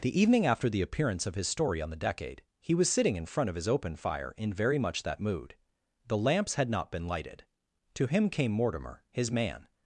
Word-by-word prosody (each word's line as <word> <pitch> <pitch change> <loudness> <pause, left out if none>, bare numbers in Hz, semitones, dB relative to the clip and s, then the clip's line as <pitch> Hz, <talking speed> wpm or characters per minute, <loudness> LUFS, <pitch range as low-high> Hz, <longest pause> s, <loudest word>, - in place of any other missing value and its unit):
The 125 +8 +1
evening 230 +2 +7
after 125 - +3
the 105 -4 0
appearance 100 - -1
of - - -6
his 95 -3 -1
story 80 -2 0
on 75 +1 -6
the - - -8
Decade, 80 - -5 0.2
he 165 - -1
was 180 +1 +5
sitting 250 - +4
in 80 -2 -7
front - - 0
of 90 - -6
his 85 - -5
open 80 -3 0
fire - - -5
in 110 -1 -4
very 115 +10 +2
much 120 - -1
that - - -4
mood. 100 -5 -4 0.5
The 110 -3 0
lamps 195 - +2
had 140 -4 +1
not 115 - -2
been 85 -2 -6
lighted. 90 - -6 0.5
To 135 - +1
him 205 +8 +3
came 140 - 0
Mortimer, 105 - -2
his 120 -1 -1
man. 115 -3 -2
110 Hz, 225 wpm, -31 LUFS, 90-145 Hz, 0.5 s, evening